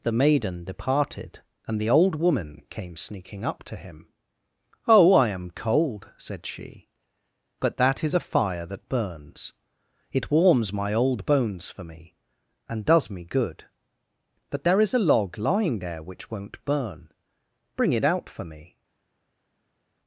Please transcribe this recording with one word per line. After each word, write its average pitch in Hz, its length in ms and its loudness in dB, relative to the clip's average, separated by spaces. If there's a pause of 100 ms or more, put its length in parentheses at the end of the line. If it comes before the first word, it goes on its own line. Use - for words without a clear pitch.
The 117 80 0
maiden 113 520 2
departed, 131 760 -4 (280)
and 110 120 -2
the 107 100 0
old 160 260 4
woman 107 560 -2
came 87 260 -8
sneaking 98 480 -8
up 156 200 -6
to - 100 -10
him. 80 360 -16 (760)
"Oh, 196 260 8
I 131 160 4
am 90 220 -6
cold," 113 680 -2
said - 300 -8
she, - 400 -12 (720)
"but 123 180 -2
that 131 260 2
is 156 120 -2
a 175 120 0
fire 95 380 0
that 95 240 -12
burns; 87 640 -6 (580)
it - 200 -2
warms 147 420 4
my 101 180 -2
old 117 360 0
bones 117 420 0
for - 140 -12
me, 80 320 -16 (520)
and 110 160 -4
does 156 280 4
me 87 140 -8
good! 107 400 -4 (840)
But - 140 -6
there 190 180 2
is 214 140 2
a 233 100 2
log 110 320 2
lying 143 420 0
there 85 220 -6
which 87 300 -12
won't 101 340 -10
burn, 98 460 -4 (640)
bring 208 180 0
it 113 100 0
out 170 240 0
for - 160 -12
me. 80 340 -14 (1300)